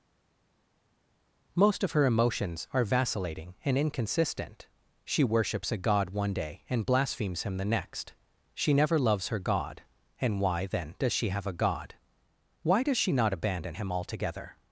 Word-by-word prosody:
Most 205 +3 +5
of 195 - 0
her 150 -3 +5
emotions 115 -8 +1
are 130 -2 +3
vacillating 90 -8 -1
and 135 -2 +2
inconsistent. 145 +1 -1 0.4
She 145 - +3
worships 115 +1 0
a - - 0
God 100 -1 +1
one 100 0 -1
day 75 -5 -6
and 120 -4 -1
blasphemes 125 -8 +1
him 95 -3 -4
the 95 - -3
next. 110 +2 -2 0.4
She 145 - +2
never 150 +3 +4
loves 105 -7 +2
her 110 -3 -2
God. - - -2 0.4
And 110 -6 0
why, 95 -1 0
then, 85 -2 -4
does 130 -3 +1
she 115 - +1
have 100 +1 -3
a 95 - -2
God? - - -2 0.7
Why 195 +10 +4
does 275 -4 +2
she - - +3
not 115 -6 +3
abandon 90 -2 -3
him 100 +1 -5
altogether? 90 0 -5
110 Hz, 160 wpm, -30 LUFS, 95-130 Hz, 0.7 s, Most